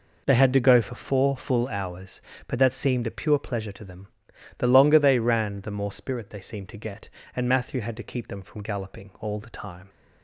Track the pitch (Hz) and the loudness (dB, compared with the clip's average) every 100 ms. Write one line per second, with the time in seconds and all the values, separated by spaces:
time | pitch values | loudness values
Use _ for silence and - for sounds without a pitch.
0 | _ _ - 123 135 131 127 123 - - | _ _ 0 4 4 4 6 6 4 -10
1 | - 135 139 135 - 123 127 101 95 90 | -2 2 2 -2 0 0 0 -4 -4 -8
2 | 92 - - - - 123 131 - 139 127 | -12 -16 -18 -20 -8 2 2 4 0 0
3 | 113 - 156 147 - 117 107 - 95 92 | -2 -4 0 0 0 -6 -6 -10 -12 -12
4 | 98 _ _ _ - - 123 127 147 151 | -16 _ _ _ -20 -2 6 6 8 6
5 | 143 127 117 117 107 101 98 101 101 - | 6 4 2 2 0 -4 -6 -4 -4 -4
6 | - 123 104 104 - 104 98 107 110 98 | -6 -6 -8 -10 -8 -8 -10 -10 -10 -10
7 | - - - - 123 127 - 127 110 113 | -16 -20 -10 -4 0 0 0 -6 -4 -8
8 | - 123 - 101 92 107 104 101 95 - | -8 -8 -8 -10 -10 -10 -6 -6 -6 -12
9 | 98 - 110 104 107 - 98 87 95 _ | -16 -8 -6 -6 -8 -12 -12 -12 -18 _
10 | _ _ | _ _